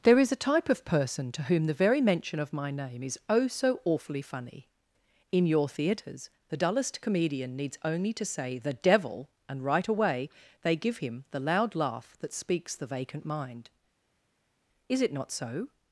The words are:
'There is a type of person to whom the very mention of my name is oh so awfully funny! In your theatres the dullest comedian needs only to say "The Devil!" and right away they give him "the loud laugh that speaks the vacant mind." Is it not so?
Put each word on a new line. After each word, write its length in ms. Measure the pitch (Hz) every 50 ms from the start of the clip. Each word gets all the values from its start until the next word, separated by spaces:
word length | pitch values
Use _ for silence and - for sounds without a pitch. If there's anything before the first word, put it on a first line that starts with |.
| -
'There 160 | 233 240 262
is 120 | 269 233
a 140 | 262 - -
type 220 | 262 294 330 -
of 180 | - 254 - _
person 460 | - 175 147 139 120 - - 135 123
to 120 | - - 139
whom 220 | 120 180 160 160
the 100 | 156 151
very 260 | - 190 208 254 294
mention 380 | 262 214 180 165 - - - 160
of 140 | 151 - -
my 180 | 147 143 143
name 320 | 139 139 139 131 120 120 131
is 160 | 135 - - _ -
oh 180 | 214 226 262
so 340 | 247 - - - 262 254 - _
awfully 380 | 175 160 147 - - 147 139 139
funny! 440 | - - 127 123 123 - 139 - _ _ _ _ _ _ _ _ _ _ _ _ _
In 140 | - 180 180
your 240 | 165 156 151 147 139
theatres 600 | - - 147 165 175 - - - 139 131 - - _ _ _ _
the 80 | 160
dullest 460 | 135 175 170 202 269 269 - - -
comedian 560 | - 220 202 175 165 160 143 131 127 127 127
needs 200 | 131 143 135 - - -
only 300 | 160 160 170 190 214 226
to 100 | - 208
say 360 | - - - 131 127 127 123
"The 120 | 110 147
Devil!" 580 | 135 - - 185 196 220 170 123 85 98 139 _ _ _ _ -
and 160 | 139 135 131
right 240 | 139 147 170 185 -
away 400 | 220 202 220 185 135 123 131 147 _ - - - _ _
they 160 | _ 170 170
give 220 | 156 - 226 233
him 260 | - - 123 117 123 139 _
"the 80 | - 139
loud 340 | 135 151 170 196 233 220 -
laugh 420 | 165 151 135 117 120 - - - _
that 120 | - 147
speaks 440 | - - - - 180 165 - - -
the 100 | - 147
vacant 400 | 113 135 127 131 - - 147 160
mind." 460 | 156 151 151 139 127 120 120 117 - _ _ _ _ _ _ _ _ _ _ _ _ _ _ _ _ _ _ _ _ _ _ _ _
Is 140 | 254 262
it 100 | 254 208
not 200 | 143 135 135 -
so? 380 | - - 135 113 120 160 240 294 _ _ _ _